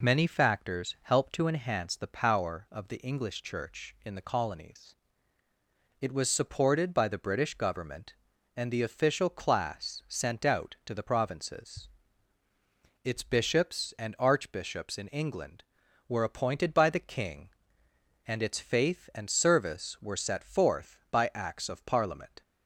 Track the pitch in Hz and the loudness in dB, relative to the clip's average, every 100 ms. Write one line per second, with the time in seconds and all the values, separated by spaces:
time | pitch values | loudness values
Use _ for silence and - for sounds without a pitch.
0 | 123 139 165 - 131 104 - 90 90 - | 4 4 2 4 4 4 -4 -6 -6 -12
1 | - 127 - - 160 160 120 101 85 - | 2 2 2 -2 -2 -2 -2 -4 -4 -8
2 | 101 - 120 107 87 82 - 107 98 117 | -10 0 2 2 0 -6 -10 -12 -10 -10
3 | 127 139 110 - - 87 71 - - _ | -6 -4 -4 -6 -8 -8 -8 -12 -16 _
4 | 110 98 - 123 113 87 78 - - _ | -12 -10 -4 -2 -2 -6 -14 -20 -20 _
5 | _ _ _ _ _ _ _ _ _ _ | _ _ _ _ _ _ _ _ _ _
6 | 135 135 131 - 147 - 135 143 180 175 | -4 -2 0 0 -2 4 4 4 2 2
7 | 107 101 - 101 147 - 98 87 80 73 | 2 0 -2 0 0 0 -2 -2 -8 -12
8 | - - _ _ _ - 120 120 117 - | -16 -20 _ _ _ -8 -2 0 -2 2
9 | 156 - 180 - - 113 78 - - - | 2 2 -2 0 2 2 2 -8 -12 -14
10 | _ - 123 117 147 104 - - - 104 | _ -4 -4 0 2 2 -2 -14 -10 -10
11 | - 120 110 82 - - - - - - | 0 0 0 -4 -10 -12 -14 -16 -18 -20
12 | _ _ _ _ _ _ _ _ _ _ | _ _ _ _ _ _ _ _ _ _
13 | 127 123 - 120 - 160 175 - - - | -6 -6 0 2 4 2 2 -4 -8 -8
14 | 110 - 127 139 - 98 90 90 - - | -10 2 4 4 0 -8 -6 -8 -8 -10
15 | 101 143 156 98 73 85 _ _ _ _ | -8 -4 -4 -6 -12 -16 _ _ _ _
16 | _ 117 113 - 127 143 175 160 160 170 | _ 0 0 0 -2 2 2 6 4 2
17 | - - 95 73 85 _ _ _ _ _ | -6 -6 -6 -8 -18 _ _ _ _ _
18 | _ _ - 110 110 - - 120 147 180 | _ _ -8 -2 -2 -4 0 2 2 0
19 | - - 104 - 165 165 90 78 - - | -10 -12 -4 2 4 4 2 -6 -10 -10
20 | 104 98 - 95 - - 170 73 - - | -6 -4 -2 -4 -2 4 4 4 -6 -20
21 | _ 117 120 107 92 - - 90 - 123 | _ 2 2 -2 -8 -6 -8 -8 0 0
22 | 101 73 - - _ _ | 0 -6 -12 -20 _ _